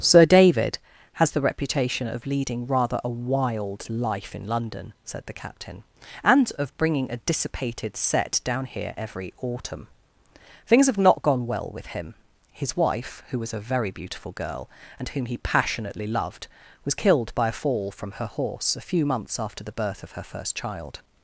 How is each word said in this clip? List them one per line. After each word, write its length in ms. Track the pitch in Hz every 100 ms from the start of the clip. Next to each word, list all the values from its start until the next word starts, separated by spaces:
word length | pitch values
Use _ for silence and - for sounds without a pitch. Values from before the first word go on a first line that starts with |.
"Sir 220 | - 170
David 540 | 160 185 185 120 110 - _ - -
has 200 | - 170
the 120 | 143
reputation 600 | 135 - 139 151 127 - 117
of 180 | 113
leading 400 | 139 139 131 120
rather 340 | 123 131 123 117
a 60 | 123
wild 800 | 120 120 135 127 113 101 101 -
life 460 | 113 120 101 -
in 140 | 101 98
London," 480 | 117 117 104 92 -
said 220 | - - -
the 120 | -
Captain, 440 | - - - 85 - _ - -
"and 280 | - 285 247 -
of 180 | 143
bringing 360 | - 160 147 131
a 60 | 117
dissipated 800 | - 160 - - 123 113 107
set 460 | - - 131 - -
down 220 | - 123
here 300 | 131 104 92 -
every 380 | 110 98 92 -
autumn. 460 | 123 120 - 78 65 _ _ _ _ - - -
Things 220 | - 247 269
have 100 | 196
not 240 | 190 -
gone 240 | 151 127
well 240 | 120 104 87
with 140 | 92
him. 300 | - 95 82 - _ _ _
His 240 | - 139
wife, 460 | - 147 101 - - -
who 80 | 120
was 160 | 113
a 60 | 110
very 320 | 110 127 104
beautiful 400 | 92 90 - 87
girl, 360 | - 80 65 64 - - -
and 120 | 131
whom 180 | 143 120
he 100 | 120
passionately 720 | - 143 - - 104 - 104
loved, 400 | 113 87 - - - - -
was 120 | -
killed 360 | - 208 147 113
by 140 | - 113
a 80 | -
fall 340 | 147 120 98
from 220 | - 104
her 120 | -
horse 500 | 113 - 120 - -
a 60 | 127
few 240 | - 180
months 340 | 147 123 - -
after 240 | 107 -
the 140 | 107 110
birth 240 | 104 92
of 120 | -
her 100 | -
first 340 | - - - -
child. 460 | 113 95 73 - _ _